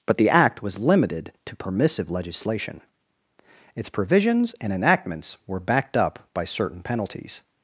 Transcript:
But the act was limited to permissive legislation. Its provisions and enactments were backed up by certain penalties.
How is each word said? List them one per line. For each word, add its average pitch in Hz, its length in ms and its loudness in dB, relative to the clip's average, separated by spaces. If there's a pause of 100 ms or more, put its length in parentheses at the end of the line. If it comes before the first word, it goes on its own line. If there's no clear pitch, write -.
But 110 120 0
the 110 120 4
act 139 320 4
was 98 180 -6
limited 110 520 2 (140)
to - 100 -12
permissive 98 540 0
legislation. 90 720 -6 (920)
Its 110 140 -8
provisions 208 680 2
and 101 140 -2
enactments 92 640 0 (100)
were 95 120 -4
backed 113 360 0
up 92 380 0
by 87 120 -4
certain 87 380 -4
penalties. - 600 -6 (220)